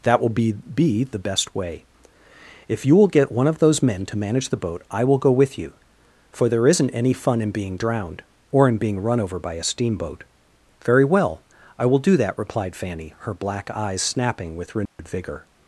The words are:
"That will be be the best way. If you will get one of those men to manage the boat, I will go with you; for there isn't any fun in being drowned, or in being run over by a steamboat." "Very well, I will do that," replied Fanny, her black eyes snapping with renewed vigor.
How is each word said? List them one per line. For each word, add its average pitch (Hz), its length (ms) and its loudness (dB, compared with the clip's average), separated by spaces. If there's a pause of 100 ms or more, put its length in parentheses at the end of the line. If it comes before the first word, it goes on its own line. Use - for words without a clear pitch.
"That 120 180 2
will 120 80 0
be 113 240 0
be 117 500 -2
the 131 180 -6
best 95 360 -6
way. 85 300 -8 (800)
If - 180 -4
you 139 100 6
will 208 120 8
get 147 240 2
one 123 160 2
of 160 120 -2
those 156 240 4
men 98 240 0
to - 100 -8
manage 107 320 -2
the 120 80 -2
boat, 87 340 -8
I 104 120 -2
will 135 140 4
go 135 140 2
with 131 280 2
you; 78 140 -10 (580)
for - 160 0
there 117 200 4
isn't 151 240 2
any 120 200 0
fun 123 300 0
in 104 100 -2
being 95 240 -6
drowned, 107 480 -6 (260)
or 135 200 4
in 113 80 0
being 104 240 -2
run 117 180 0
over 92 200 -4
by 85 160 -8
a 82 80 -10
steamboat." 87 600 -4 (640)
"Very 127 180 6
well, 143 400 2 (340)
I 120 80 -2
will 131 140 4
do 190 160 4
that," 107 240 0
replied 98 380 -6
Fanny, 80 360 -8 (100)
her 107 100 -6
black 98 380 -6
eyes 98 300 -6
snapping 110 540 -4
with 85 180 -10
renewed 101 360 -6
vigor. 87 380 -10 (200)